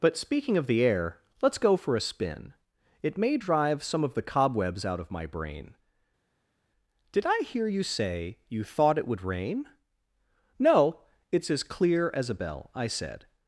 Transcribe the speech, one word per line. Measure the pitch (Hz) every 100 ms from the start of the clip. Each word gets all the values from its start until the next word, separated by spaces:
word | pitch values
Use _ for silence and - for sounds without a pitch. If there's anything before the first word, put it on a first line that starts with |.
But, | 165 -
speaking | - 285 269 190
of |
the | 131 113
air, | 123 95 85 - _ _
let's | 269 -
go | 220 185
for | -
a | 113
spin. | - - 90 73 - _ _ _ _ _
It | 151 165
may | 226 294
drive | 190 156 147 147
some | - 160
of | 147
the | 147
cobwebs | - 139 135 117 90 90
out | 95 90
of | 85
my | 87 80
brain. | 82 78 73 - - _ _ _ _ _ _ _ _ _ _ _ _ _
Did | 202 330
I | 440
hear | 285 240 220
you | 196
say | 185 - 98 87 85 - _
you | 110
thought | 104 - 151 156
it | -
would | 104
rain?" | 92 90 101 233 294 _ _ _ _ _ _ _ _ _
"No, | 285 262 147 - _ _ _
it's | 175 -
as | 143
clear | - - 175 170 170
as | 135 127
a |
bell. | 98 85 69 -
I | 127 117
said | - 73 - _ _